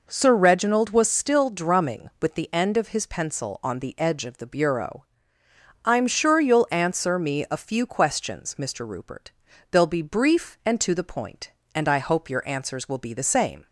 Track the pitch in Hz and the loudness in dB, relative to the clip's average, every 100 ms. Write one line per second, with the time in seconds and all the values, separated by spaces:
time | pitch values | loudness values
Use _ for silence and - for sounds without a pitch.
0 | _ - 269 226 180 185 208 214 220 220 | _ 2 4 8 6 6 2 2 4 2
1 | 220 - - 285 269 196 165 185 151 107 | 2 0 2 2 2 -2 2 2 2 -6
2 | 76 _ 160 - 160 170 196 220 208 220 | -14 _ -4 -4 -4 0 0 0 -2 -6
3 | - - 160 - 110 95 135 123 131 - | -6 -6 -6 -6 -8 -6 -6 -4 -8 -2
4 | 165 151 123 - 117 135 151 127 95 - | -2 -2 -8 -12 -12 -2 0 0 -4 -10
5 | _ _ _ _ _ _ - _ - 240 | _ _ _ _ _ _ -20 _ 0 2
6 | 247 - 311 311 277 240 - 170 175 - | 2 0 2 4 6 4 4 0 0 -2
7 | 175 180 156 143 - 151 - 220 247 - | -2 0 0 -2 -4 -6 -4 -4 -4 2
8 | 156 - - 85 - - 135 - 117 90 | 0 0 -8 -10 -12 -8 -10 -8 -10 -10
9 | - - - _ _ - _ 180 165 170 | -12 -18 -18 _ _ -20 _ 2 2 0
10 | 151 208 277 330 - - 220 233 - 170 | -4 0 2 2 -2 -6 -2 0 0 -2
11 | 175 - 104 - - _ _ 156 151 143 | -4 -10 -10 -12 -20 _ _ -4 0 0
12 | - 165 - 131 - 135 127 131 - 131 | 0 -2 -2 -6 -4 -8 -8 -10 -8 -8
13 | 117 117 135 262 151 71 _ | -6 -6 0 0 0 -6 _